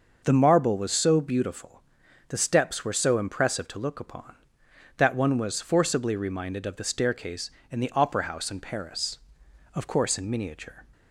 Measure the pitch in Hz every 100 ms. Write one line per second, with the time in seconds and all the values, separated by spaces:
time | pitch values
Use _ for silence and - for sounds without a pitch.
0 | _ _ - 135 139 170 131 98 98 -
1 | 160 160 135 127 113 - - - _ _
2 | _ _ _ - - 170 131 - 110 -
3 | 135 120 98 - 131 - 90 101 131 -
4 | 120 135 - - _ _ _ - - -
5 | 131 127 135 131 107 - - 170 170 139
6 | 120 104 98 92 92 98 101 95 107 -
7 | 123 120 87 87 - _ _ 120 123 139
8 | 143 110 - 82 - 98 - 113 85 -
9 | - - - - - - _ - - 151
10 | 110 - 98 117 95 76 - - - _
11 | _